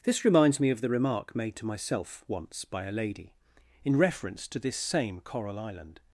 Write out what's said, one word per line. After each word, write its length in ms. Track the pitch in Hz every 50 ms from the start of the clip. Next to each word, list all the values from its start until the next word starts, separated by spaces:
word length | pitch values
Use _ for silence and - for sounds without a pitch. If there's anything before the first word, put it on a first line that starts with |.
| -
This 220 | 247 240 - -
reminds 340 | 233 175 160 151 147 139 -
me 120 | 143 131
of 100 | 127 110
the 80 | 127 120
remark 460 | 120 123 131 135 120 104 - - -
made 200 | 120 113 110 104
to 80 | - 117
myself 580 | 113 107 101 - - 131 104 87 - - - _
once 380 | - 107 87 82 - - - -
by 200 | _ - 95 95
a 60 | 98
lady 440 | 101 110 110 107 98 95 87 85 _ _ _ _ _ - _ _ _ _ -
in 120 | 139 139
reference 520 | 139 180 180 - - - 95 - - -
to 100 | - -
this 180 | 117 - 131 120
same 440 | - - - - 165 123 107 92 90
Coral 400 | _ - - 123 107 101 101 104
Island. 420 | 110 110 98 87 78 80 80 - _ _ _ _